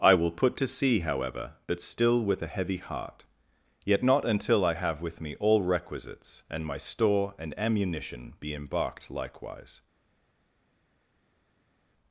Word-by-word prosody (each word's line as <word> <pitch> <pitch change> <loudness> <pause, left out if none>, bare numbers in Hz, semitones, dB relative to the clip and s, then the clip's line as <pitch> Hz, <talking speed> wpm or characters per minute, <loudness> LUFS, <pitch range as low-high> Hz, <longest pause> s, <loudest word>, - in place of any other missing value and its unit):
I 95 - +10
will 85 -1 +1
put 125 +9 +1
to 135 - +1
sea, 125 -3 +6
however, 65 -5 -4
but 85 - -2
still 120 +4 +3
with 100 -2 0
a - - -4
heavy 95 -1 -3
heart; - - -9 0.6
yet 100 0 +3
not 130 +2 +4
until 110 -3 +3
I - - +3
have 80 -2 -2
with 85 0 -7
me 75 -3 -7
all 110 0 +4
requisites, 90 -2 -4
and 80 0 -5
my 70 -2 -5
store 100 0 +1
and 80 -2 -8
ammunition 90 - -2
be 75 0 -6
embarked 75 -1 -4
likewise.' - - -9
95 Hz, 145 wpm, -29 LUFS, 80-110 Hz, 0.6 s, I